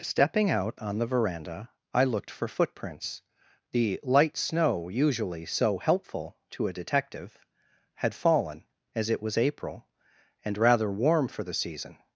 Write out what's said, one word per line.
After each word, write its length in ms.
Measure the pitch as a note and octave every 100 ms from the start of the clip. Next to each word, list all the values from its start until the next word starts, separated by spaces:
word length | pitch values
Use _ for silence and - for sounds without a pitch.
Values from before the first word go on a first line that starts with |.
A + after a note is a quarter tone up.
Stepping 460 | - - C3+ G#3+ G#3
out 240 | A2 G2 -
on 180 | G#2 G#2
the 80 | A#2
veranda, 640 | B2+ G#2+ E2+ D#2+ E2+ A#2 _ _
I 120 | A#2+
looked 260 | C3 A2 -
for 180 | - A2+
footprints. 760 | - E3+ - F#2 D2+ - - _ _ _ _ _
The 280 | A#2+ A2+ F#2+
"light 340 | C3 C3+ D#3 -
snow" 520 | - E3 D#3 F#2 F2
usually 560 | G#2+ D3+ A2+ G2+ E2+ E2
so 320 | - A#2 F#2+
helpful 580 | - F#3 - E2+ D#2 _ _
to 160 | - G#2
a 60 |
detective 720 | F2+ E2+ C#3+ - D2 F2 _ _ _ _ _ _
had 180 | - A#2
fallen, 520 | - E3+ D#3 E2+ D#2 _ _ _
as 160 | A2 G#2+
it 140 | A2+
was 160 | G#2+ A2
April, 480 | C3 - D#2 E2+ _ _ _ _ _ _
and 120 | G#2+ G2+
rather 340 | A#2 A#2+ G#2+
warm 360 | G2 C3+ E3 B2+
for 160 | -
the 100 | F2+
season. 440 | E2+ F2 D2+ - - _